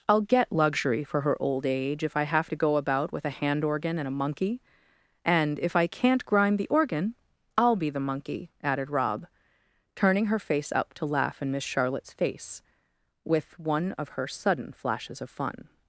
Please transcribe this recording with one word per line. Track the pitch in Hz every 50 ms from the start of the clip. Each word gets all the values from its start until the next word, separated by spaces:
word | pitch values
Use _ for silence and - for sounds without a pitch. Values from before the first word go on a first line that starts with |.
| _
I'll | - 214 214
get | 208 - 254 254 - -
luxury | - 160 156 151 147 - - 143 117 113 143
for | - - 147
her | 139 151 127 -
old | - 139 135 135 135
age | 135 131 131 131 139 147 147 160
if | 156 -
I | 151 147
have | 143 151 156 160 -
to | 160
go | 147 160 151 147
about | 147 143 147 135 135 147 165
with | - 151 -
a | 147
hand | 139 - 147 143 143 151 151
organ | 151 151 151 156 165 165 170
and | 143
a | 135 135 139
monkey! | 139 147 147 - 190 196 240 254 _ _ _ _ _ _ _ _ _ _ _ _ _
And | - 175 165 156 151 147 147
if | - 170 -
I | 175 170
can't | 170 - - - 254 262 254 -
grind | - 208 202 202 202 208 196
the | 196 -
organ, | - 311 320 247 165 147 180 220 233 _ _ _ _ _ _ _ _
I'll | - 240 240 233
be | 190 160 147
the | 143 139
monkey," | 135 139 135 139 - - 143 - 180 - _ _
added | - 147 135 135 135 143
Rob, | 147 139 127 113 104 - 170 - _ _ _ _ _ _ _ _ _ _ _ _ _
turning | - - 190 190 196 226
her | 202 220 208
face | - - 151 147 147 -
up | - 127 - _ -
to | - 160
laugh | 147 147 139 127 127 - -
in | 143 135
Miss | 135 139
Charlotte's | - - - 143 127 127 135 - _ -
face, | - - 180 135 - - - - - - _ _ _ _ _ _ _ _ _ _ _ _
with | _ - 160 156 - _ - -
one | 160 156 151 151 175 190
of | - - 151 -
her | - - 127
sudden | - - - - 208 180 139 - -
flashes | - _ - 127 110 - - - - -
of | 131 -
fun. | - - 143 - - - - - _ _ _